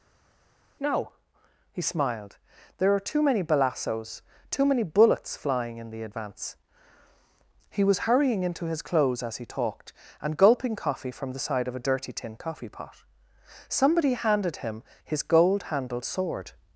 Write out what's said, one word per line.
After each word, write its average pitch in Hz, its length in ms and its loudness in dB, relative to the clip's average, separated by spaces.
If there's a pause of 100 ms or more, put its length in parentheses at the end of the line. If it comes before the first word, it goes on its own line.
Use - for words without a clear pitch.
(800)
No," 269 320 -2 (600)
he - 80 -6
smiled. 117 560 -4 (400)
There 196 180 4
are 196 60 0
too 294 200 -2
many 254 220 2
balassos, 131 800 0 (280)
too - 160 0
many 269 180 2
bullets 202 520 4
flying 120 420 -4
in 113 120 -10
the 113 140 -8
advance...." 107 520 -10 (1120)
He - 140 0
was 196 240 2
hurrying 240 360 2
into 175 240 -2
his 160 140 -4
clothes 135 400 2
as 117 160 -8
he 123 80 -8
talked, - 460 -6 (300)
and 151 160 -4
gulping 226 400 4
coffee 127 340 -4
from 131 220 -8
the 131 120 -8
side 127 220 -2
of 123 80 -6
a 123 100 -10
dirty 131 280 -2
tin 110 240 -10
coffee 151 320 -8
pot. - 340 -14 (640)
Somebody 294 460 2
handed 208 440 0
him 113 280 -6 (180)
his - 200 -4
gold 175 500 4
handled 127 320 -4
sword. 143 460 -6 (240)